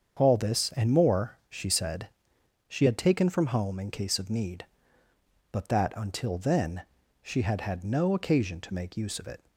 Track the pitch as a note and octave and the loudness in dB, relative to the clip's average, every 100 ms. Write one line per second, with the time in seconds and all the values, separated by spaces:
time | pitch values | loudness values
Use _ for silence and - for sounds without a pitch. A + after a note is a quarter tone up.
0 | _ - C3+ A#2 G#2+ A#2 - - A2 D3 | _ 4 4 6 2 -2 -2 0 4 6
1 | E3 F#2 G#2+ - _ - G2 - E2+ D#2+ | 6 4 0 -8 _ -8 -2 -2 -2 -8
2 | - _ _ _ _ _ _ - C#3 A2+ | -12 _ _ _ _ _ _ 2 2 4
3 | F3+ F3+ F#3 F3+ D3+ A2+ G2+ F#2+ G2 - | 2 4 2 2 2 0 -2 -4 -8 -6
4 | G2 - G2 A2+ F#2+ F2+ - _ _ _ | -4 -4 -2 -2 -4 -8 -16 _ _ _
5 | _ _ _ _ _ G2+ - G#2+ G2 - | _ _ _ _ _ -6 0 0 0 -2
6 | G#2+ - A#2+ F2+ A2 E3+ E2 F2+ - _ | -8 -6 -4 -2 0 0 0 -6 -14 _
7 | _ _ - C3 G2 G#2 G#2 F2+ F#2+ C3+ | _ _ -6 -2 0 -2 -4 -4 -2 0
8 | F3+ F#3+ - D3+ G2 F2 - F#2 F2+ - | 0 0 2 2 2 -6 -8 -6 -6 -6
9 | G#2 - - - _ | -6 -6 -10 -14 _